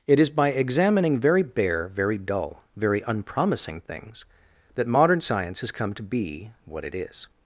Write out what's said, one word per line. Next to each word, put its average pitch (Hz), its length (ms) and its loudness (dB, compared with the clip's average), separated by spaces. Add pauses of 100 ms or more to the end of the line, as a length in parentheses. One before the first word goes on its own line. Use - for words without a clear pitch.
It 139 120 6
is 151 100 4
by 147 200 2
examining 143 680 2
very 165 240 4
bare, 92 500 0
very 98 240 0
dull, 95 460 -4 (120)
very 104 320 0
unpromising 110 760 -2
things, - 440 -14 (500)
that 120 120 -2
modern 156 340 4
science 95 400 -4
has 117 100 -4
come 104 220 -4
to 113 100 -10
be 101 480 -6 (140)
what 78 180 -8
it 71 120 -10
is. - 320 -10 (180)